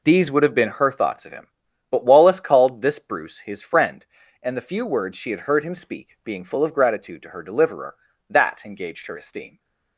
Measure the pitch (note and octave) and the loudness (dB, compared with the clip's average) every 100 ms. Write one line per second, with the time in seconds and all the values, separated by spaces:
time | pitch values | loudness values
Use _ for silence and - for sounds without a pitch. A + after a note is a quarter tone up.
0 | D3+ F#3 D3+ C#3+ D3 A#2+ A2 - C#3 - | 4 2 2 2 2 2 0 0 -2 0
1 | D#2 - - C#2 _ _ _ _ _ B2+ | -4 -4 -16 -20 _ _ _ _ _ -2
2 | B2 C#3+ F3 F3+ - C#3 C3 A#2+ C3 - | 6 8 8 4 2 4 4 2 -4 -4
3 | _ F#2 D#2 - - G2+ - E3 A#2+ - | _ -10 -10 -16 -12 -12 0 0 0 -6
4 | _ _ _ _ B2+ B2+ - G3 A#3+ B2+ | _ _ _ _ -8 -8 -8 -8 -4 -4
5 | F#2+ - B2 G2 - D3 D#3 F3+ - G2 | -4 -8 -8 -8 -2 -2 -2 -12 -12 -14
6 | - _ - F#2+ F#2 C3+ D#3 D3 B2 G#2 | -14 _ -12 -10 -8 -4 -2 2 0 0
7 | - E2 D#2+ F2+ F2 A2+ D#3+ F2 C2+ _ | -10 -18 -16 -16 -8 0 0 -2 -14 _
8 | _ _ _ C#3+ A2+ - A2 F#2+ F2 E2 | _ _ _ 0 0 -4 -18 -12 -12 -12
9 | - D2 - - C#2+ _ _ _ _ | -16 -14 -14 -16 -16 _ _ _ _